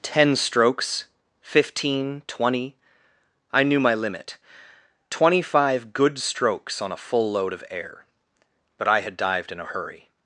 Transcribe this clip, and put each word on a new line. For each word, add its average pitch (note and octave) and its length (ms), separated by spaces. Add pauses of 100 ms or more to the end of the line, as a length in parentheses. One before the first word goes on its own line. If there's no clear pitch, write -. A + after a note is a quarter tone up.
Ten D3 340
strokes, - 680 (360)
fifteen, C#3 840
twenty. B2 480 (760)
I C3+ 120
knew C#3+ 160
my B2 160
limit: A2 420 (720)
twenty F3 320
five C3 520
good C#3+ 260
strokes - 600
on G2 100
a E2+ 60
full A2+ 340
load G2 220
of F2+ 160
air; - 360 (720)
but - 100
I G#2 140
had G2 160
dived F#2+ 340
in F2 80
a E2+ 60
hurry.... E2 460 (140)